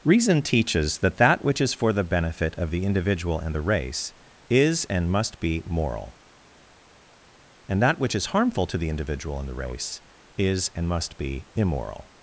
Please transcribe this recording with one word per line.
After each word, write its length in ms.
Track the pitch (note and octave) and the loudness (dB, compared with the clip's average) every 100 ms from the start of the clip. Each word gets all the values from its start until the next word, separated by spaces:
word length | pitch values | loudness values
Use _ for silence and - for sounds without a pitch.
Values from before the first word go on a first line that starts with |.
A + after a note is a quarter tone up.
Reason 380 | D3 A3 A#3 D#3+ | 6 4 6 2
teaches 560 | - B2 A2 E2+ D2+ - | 4 2 2 0 0 0
that 180 | F#2+ - | 0 4
that 280 | B2 F3 | 4 4
which 160 | C#3 C#3 | 0 0
is 140 | C3 | 0
for 180 | - A2+ | 2 0
the 100 | G#2 | 2
benefit 540 | F2 F2 E2 - D#2+ - | 0 0 0 -2 -4 -2
of 140 | E2+ | -4
the 120 | F2 | -2
individual 540 | G2 G2 F2+ F#2 F2 D#2+ | 0 0 0 0 -2 -2
and 160 | D#2+ | -2
the 60 | D#2 | -2
race 540 | D#2+ G2+ C2 - - - - - - | 0 0 -2 -8 -10 -14 -20 -20 0
is 380 | B2 D3+ E3 | 4 4 0
and 240 | - F#2+ E2+ | -2 0 0
must 300 | G2 A2 - | 0 -2 -4
be 240 | E2+ E2 | -4 -4
"moral," 540 | E2+ E2 D2+ A1+ G#1+ - - - - - - - - - - - - - - - - | -2 -2 -2 -4 -10 -16 -20 -20 -20 -20 -20 -20 -20 -20 -20 -20 -20 -20 -20 -20 -2
and 140 | G2 | 2
that 180 | B2 E3 | 2 2
which 160 | C3 G#2 | -2 -2
is 160 | - | -2
harmful 340 | G3 B3 - F2+ | 0 0 0 -2
to 120 | F2+ | -2
the 100 | E2 | -2
individual 500 | D#2 C#2+ D2 D#2+ C#2 | -2 -4 -4 -6 -6
and 100 | C2+ | -6
the 60 | |
race 460 | B1+ B1+ B1 - - - - - - | -6 -8 -8 -10 -12 -18 -20 -14 -2
is 320 | F#2+ F#2 - | 0 0 -2
and 140 | - E2+ | -4 -2
must 300 | F2 - - | -2 -4 -8
be 280 | C#2 C2+ - - | -6 -6 -6 0
"immoral." 540 | G2 C#2 G#1 G1+ - - | 0 0 -6 -12 -18 -20